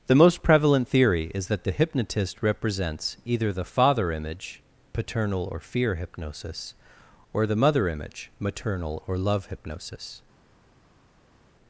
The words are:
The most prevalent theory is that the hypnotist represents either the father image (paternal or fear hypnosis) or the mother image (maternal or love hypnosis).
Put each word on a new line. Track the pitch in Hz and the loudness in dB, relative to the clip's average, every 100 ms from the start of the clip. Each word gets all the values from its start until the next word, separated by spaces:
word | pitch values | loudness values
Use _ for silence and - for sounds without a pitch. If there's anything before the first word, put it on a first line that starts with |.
| - | 4
The | |
most | 135 175 - | 8 8 6
prevalent | - 156 147 139 | 4 6 6 4
theory | 123 131 123 85 80 | 4 4 4 2 -2
is | 98 92 | -6 -2
that | 104 | -2
the | 101 | -2
hypnotist | - 160 135 107 107 92 - | 0 0 0 -2 -2 -4 0
represents | 107 104 113 95 87 78 - - | -2 0 -2 -2 -4 -4 -10 -10
either | 120 117 110 | -4 0 0
the | 92 | -2
father | 87 - 131 127 90 | -4 2 4 4 0
image | 78 78 82 - - _ _ _ | -2 -6 -8 -12 -18 _ _ _
(paternal | - - 113 107 95 92 | -8 -4 -2 -2 -2 -4
or | 87 | -8
fear | - 127 123 | -6 -2 -2
hypnosis) | 85 90 - 78 - - - - - - - - _ _ | -2 -6 -8 -10 -8 -12 -12 -14 -18 -20 -20 -20 _ _
or | 104 | -2
the | 107 | 0
mother | 107 139 147 92 | 2 2 2 0
image | 78 90 - - _ | -2 -10 -14 -20 _
(maternal | 101 - 113 95 80 78 - | -6 -4 -4 -4 -4 -6 -4
or | 92 | -2
love | 98 104 - | 0 -2 -4
hypnosis). | 98 - 80 - - - - _ _ _ _ _ _ _ _ _ _ _ _ _ _ | -12 -10 -12 -12 -14 -16 -18 _ _ _ _ _ _ _ _ _ _ _ _ _ _